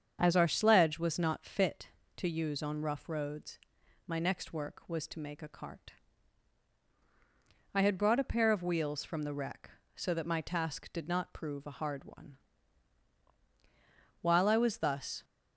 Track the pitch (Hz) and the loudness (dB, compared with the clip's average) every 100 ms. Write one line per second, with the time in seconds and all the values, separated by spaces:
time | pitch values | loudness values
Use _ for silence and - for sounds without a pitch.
0 | _ - 180 175 170 - 214 214 160 151 | _ 2 4 4 2 2 6 6 6 2
1 | 170 170 165 - - - 185 - - _ | -4 0 -2 -2 -6 0 0 0 -18 _
2 | _ - 180 160 156 147 147 151 156 139 | _ -6 -4 -2 -2 -2 -4 -2 -4 -4
3 | - 156 147 151 - - _ _ _ _ | -4 -4 -4 -6 -12 -20 _ _ _ _
4 | - 165 170 190 - 160 147 - - 165 | -4 0 0 -2 -6 -6 -6 -10 -6 -6
5 | - - 151 147 151 - 143 143 - - | -6 -8 -8 -10 -12 -12 -12 -12 -20 -20
6 | _ _ _ _ _ _ _ _ _ _ | _ _ _ _ _ _ _ _ _ _
7 | _ _ _ _ _ _ _ 196 196 185 | _ _ _ _ _ _ _ 2 2 4
8 | 208 240 262 233 226 208 175 170 147 147 | 4 4 2 2 4 2 2 0 0 -2
9 | - 156 147 143 135 - - - _ - | -4 -4 -2 -2 -6 -8 -18 -20 _ -6
10 | - 165 165 165 - 175 160 - - 170 | -2 -2 0 -2 -2 -2 -2 -6 -8 -8
11 | 151 180 - - 156 143 143 135 151 139 | -2 -2 -2 -8 -6 -6 -8 -6 -4 -4
12 | - - - 131 _ _ _ _ _ _ | -10 -16 -18 -20 _ _ _ _ _ _
13 | _ _ _ _ _ _ _ _ _ _ | _ _ _ _ _ _ _ _ _ _
14 | _ _ 170 170 196 220 240 - 151 139 | _ _ 2 4 6 4 2 2 -2 -2
15 | - - _ _ _ | -6 -12 _ _ _